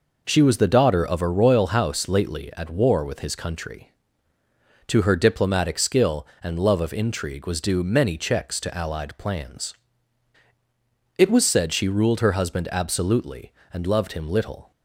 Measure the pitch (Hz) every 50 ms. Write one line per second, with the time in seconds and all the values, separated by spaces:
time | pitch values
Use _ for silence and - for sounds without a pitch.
0 | _ _ _ _ _ - - 156 147 139 113 - 107 90 101 120 139 131 95 87
1 | 85 - 90 82 87 87 87 95 110 127 131 113 98 87 104 113 90 76 - -
2 | - - 92 101 104 - - 76 - - - - 85 80 82 90 113 131 104 80
3 | 73 71 - - - 73 - - - 85 87 - - - - - - _ _ _
4 | _ _ _ _ _ _ _ _ _ _ _ _ _ _ _ _ _ - - 113
5 | 92 104 95 85 - 110 - - 101 95 98 92 87 82 78 - - - - 131
6 | 117 85 76 76 - - _ _ - 87 82 85 92 107 101 85 82 78 - 90
7 | 107 117 113 - - 73 67 71 71 87 85 82 - 104 95 90 87 90 107 143
8 | 143 98 82 82 - - 127 101 - - - - - - - 90 85 80 78 78
9 | 78 78 - - - 104 98 78 67 62 - - - - - _ _ _ _ _
10 | _ _ _ _ _ _ _ _ _ _ _ _ _ _ _ _ _ _ _ _
11 | _ _ _ - 185 190 226 247 - - - 107 85 80 - - 101 95 98 104
12 | 107 113 117 113 117 104 90 95 92 87 - 92 85 - - 92 90 82 - -
13 | 87 92 110 120 - - 65 - - - _ _ _ _ - 90 87 92 104 110
14 | 101 - - 85 78 76 90 110 104 - - - - _ _ _